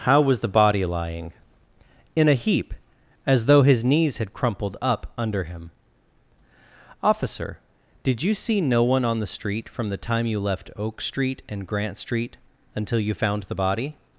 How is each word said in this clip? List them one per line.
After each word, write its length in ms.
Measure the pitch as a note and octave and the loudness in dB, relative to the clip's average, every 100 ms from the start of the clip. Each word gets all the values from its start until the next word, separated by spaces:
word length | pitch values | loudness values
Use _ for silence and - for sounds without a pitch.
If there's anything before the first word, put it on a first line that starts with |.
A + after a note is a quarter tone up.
"How 140 | - C#3+ | 4 4
was 200 | C#3 B2 | 4 0
the 100 | G#2+ | 2
body 380 | G#2+ G#2+ G#2 F2+ | 4 4 4 0
lying?" 480 | E2+ E2+ E2 E2 - _ _ _ _ _ _ _ - | -2 -4 -6 -10 -14 _ _ _ _ _ _ _ 2
"In 140 | D3+ | 4
a 40 | |
heap, 400 | C3 A3 D#3 - - _ _ _ _ - | 4 2 -2 -2 -12 _ _ _ _ 0
as 180 | C3 A#2 | 2 6
though 180 | C#3+ | 6
his 200 | C3+ A#2+ | 6 4
knees 340 | A#2+ D3+ D#3+ - | 4 2 2 -2
had 140 | G#2+ | -8
crumpled 460 | - B2 G2 G2+ G2 | -2 -4 -2 -6 -4
up 300 | B2+ A2+ - - | -2 -2 -4 -6
under 260 | A2+ G2+ | -2 -2
him." 280 | E2+ E2+ E2 _ _ _ _ _ _ _ _ _ _ - - - | -4 -10 -14 _ _ _ _ _ _ _ _ _ _ -20 -20 -2
"Officer, 560 | G3+ G#3+ A#2+ - E2 E2+ _ _ _ _ | 0 0 -2 -4 -8 -10 _ _ _ _
did 220 | C3 A#2+ | -2 0
you 100 | E3+ | 0
see 280 | G#3 - G#3 | -2 0 0
no 200 | D3+ A#2+ | 2 2
one 220 | A#2+ C3 | 2 2
on 160 | A#2+ A2+ | 0 -2
the 60 | G#2+ | -4
street 420 | - G#2 G#2 - | -4 -4 -4 -6
from 220 | - G#2+ | -6 -4
the 80 | G2 | -4
time 280 | - A#2 A#2 | -2 -2 0
you 140 | G#2+ | -2
left 300 | G2+ F#2+ - - | -2 -4 -6 -8
Oak 240 | A2 - | -8 -6
Street 400 | - - C3 C3 - | -8 -2 -4 -4 -8
and 180 | G2+ F#2 | -10 -4
Grant 300 | G2+ G#2 F#2+ | -4 -4 -6
Street 400 | - A#2 A#2+ - _ _ _ G#2+ | -4 -4 -4 -10 _ _ _ -8
until 240 | G#2+ A#2 | -2 0
you 140 | G#2 | 0
found 300 | G2+ G#2 G#2 | 0 -2 -2
the 120 | G2 G2 | -4 -2
body?" 420 | F#2+ G2 C#3+ - _ | -2 -2 -6 -10 _